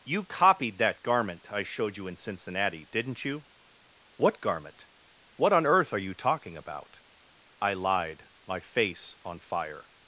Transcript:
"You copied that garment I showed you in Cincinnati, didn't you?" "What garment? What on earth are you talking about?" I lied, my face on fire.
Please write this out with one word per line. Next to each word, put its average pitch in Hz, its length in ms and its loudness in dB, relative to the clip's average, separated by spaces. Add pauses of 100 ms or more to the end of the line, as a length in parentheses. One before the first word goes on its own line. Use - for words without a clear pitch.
"You 180 220 -4
copied 160 540 4
that 107 240 2
garment 110 480 0
I 104 120 -2
showed 104 340 -4
you 98 100 -8
in 90 80 -8
Cincinnati, 90 760 -4
didn't 120 320 -4
you?" 143 220 -6 (720)
"What 180 240 2
garment? 80 460 -4 (480)
What 196 180 4
on 160 140 6
earth 165 260 4
are 104 60 -2
you 95 160 -6
talking 127 420 -2
about?" 76 440 -14 (600)
I 101 120 0
lied, 92 520 -2 (220)
my 92 120 -4
face - 680 -4
on 87 140 -10
fire. 78 500 -8 (200)